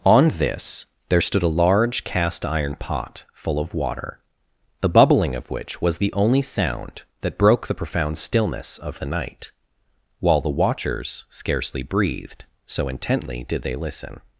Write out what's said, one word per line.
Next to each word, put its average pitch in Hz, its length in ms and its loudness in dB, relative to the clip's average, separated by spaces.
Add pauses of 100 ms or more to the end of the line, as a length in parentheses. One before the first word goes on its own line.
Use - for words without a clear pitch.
On 123 240 8
this 76 580 0 (220)
there 87 100 6
stood 90 240 2
a 80 140 2
large 101 480 2
cast - 400 -2
iron 73 320 -2
pot - 560 -6
full 76 260 -4
of 76 160 -4
water, 67 460 -4 (600)
the 95 80 0
bubbling 104 460 6
of - 160 -8
which - 320 -8
was 85 160 2
the 101 140 0
only 113 280 2
sound 65 640 -2 (200)
that 90 160 -4
broke 107 280 4
the 101 80 -4
profound 80 460 -2
stillness 92 580 0
of 76 220 -8
the 76 80 -6
night, 76 460 -6 (680)
while 80 220 2
the 76 80 -2
watchers 71 800 -2
scarcely 67 520 -2
breathed, 67 600 -4 (220)
so 69 240 -2
intently 65 580 -4
did 69 140 -2
they 64 120 -4
listen. 76 460 -6 (200)